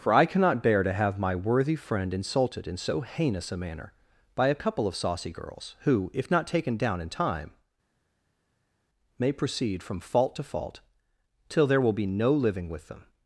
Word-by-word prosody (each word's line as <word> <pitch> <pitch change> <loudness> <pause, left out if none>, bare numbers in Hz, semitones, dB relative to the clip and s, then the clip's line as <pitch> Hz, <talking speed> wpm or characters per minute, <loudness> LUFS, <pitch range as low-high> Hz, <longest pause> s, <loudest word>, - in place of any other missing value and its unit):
For - - +4
I 165 - +9
cannot 175 -7 +3
bear 105 -4 +5
to 95 0 0
have 100 0 0
my 95 -2 0
worthy 125 - +2
friend 105 -11 -3
insulted 120 +7 -1
in 90 - -6
so 90 - -2
heinous 130 - -3
a 95 - -5
manner, 85 -3 -9 0.4
by 130 +1 +3
a 145 +1 +2
couple 205 - -1
of 95 - -5
saucy 85 -1 -3
girls, 85 - -12
who, 110 - +2
if 130 +7 -5
not 170 -2 +3
taken 160 -8 -1
down 105 -6 -1
in 80 - -8
time, - - -3 1.6
may 125 +2 +2
proceed 130 - -2
from 95 -2 -8
fault - - +1
to - - -5
fault, - - -8 0.7
till 155 -2 +5
there 135 -1 +4
will 115 -3 +4
be 105 0 -2
no 110 +7 +2
living 105 - 0
with 80 -1 -11
them. - - -17
110 Hz, 190 wpm, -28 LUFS, 95-135 Hz, 1.6 s, I